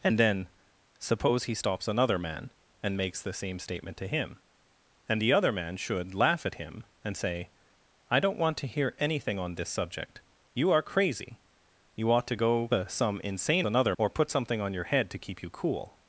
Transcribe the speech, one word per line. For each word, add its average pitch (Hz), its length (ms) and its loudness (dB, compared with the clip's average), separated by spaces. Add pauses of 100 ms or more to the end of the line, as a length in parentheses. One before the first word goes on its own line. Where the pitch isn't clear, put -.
And 110 140 4
then 104 320 4 (500)
suppose 123 440 2
he 113 120 -4
stops - 320 0
another 110 320 2
man, 85 320 -6 (320)
and 98 140 0
makes 95 240 -4
the 95 120 -6
same 92 260 -6
statement 87 380 -8
to 95 100 -6
him, 143 320 -4 (680)
and 110 140 2
the 113 120 6
other 175 180 4
man 90 260 -4
should 92 380 -2
laugh 143 320 2
at - 80 -2
him 87 280 -12 (200)
and 101 120 -4
say, 87 340 -4 (600)
"I 127 100 4
don't 196 200 0
want 160 180 2
to 139 100 -6
hear 135 320 -2
anything 147 380 0
on 90 180 -4
this 87 140 -6
subject; - 520 -6 (340)
you 160 160 2
are 156 100 6
crazy; 170 580 -2 (560)
you 113 160 2
ought 120 160 4
to 123 80 0
go 117 340 2
to 95 200 0
some 104 340 0
insane 151 440 0
another, 110 340 2
or 104 120 2
put - 220 0
something 120 280 -2
on 98 140 -2
your 90 120 -4
head 123 260 0
to - 80 -8
keep - 220 -10
you 87 80 -8
cool." - 600 -6